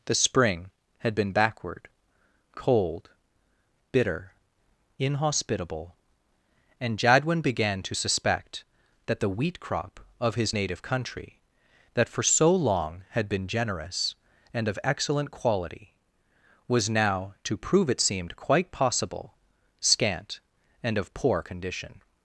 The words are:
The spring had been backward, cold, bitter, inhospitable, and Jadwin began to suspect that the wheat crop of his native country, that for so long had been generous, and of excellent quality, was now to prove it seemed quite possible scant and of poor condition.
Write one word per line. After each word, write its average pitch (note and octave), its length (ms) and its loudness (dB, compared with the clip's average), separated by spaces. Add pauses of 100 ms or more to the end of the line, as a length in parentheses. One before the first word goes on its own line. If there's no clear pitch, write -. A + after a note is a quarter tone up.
The A#2 100 0
spring F#2+ 560 2 (280)
had A#2 140 0
been G2+ 180 0
backward, G#2 560 0 (680)
cold, F#2 560 0 (800)
bitter, F#2+ 420 0 (640)
inhospitable, A2+ 1000 -4 (840)
and A#2 180 -4
Jadwin C#3+ 440 4
began G#2+ 420 0
to - 120 -6
suspect - 680 -2 (420)
that A#2 140 -2
the G#2+ 80 2
wheat B2 320 -4
crop - 400 -6 (180)
of A#2 180 -2
his A2+ 180 0
native G2 320 -2
country, - 560 -6 (540)
that A#2 140 2
for - 140 -4
so E3 320 4
long F#2+ 560 0
had A2 180 -2
been G2 200 -2
generous, G2 640 -4 (400)
and A2+ 140 0
of G2+ 160 -2
excellent C#3+ 480 -2
quality, - 640 -2 (720)
was A#2+ 200 4
now G2+ 460 2 (100)
to G#2+ 140 -4
prove F3+ 320 2
it A2 100 0
seemed F2+ 360 -2
quite E3+ 340 0
possible - 680 -2 (440)
scant - 600 0 (440)
and A2+ 120 0
of G2 180 -2
poor G2+ 280 2
condition. - 640 -10 (220)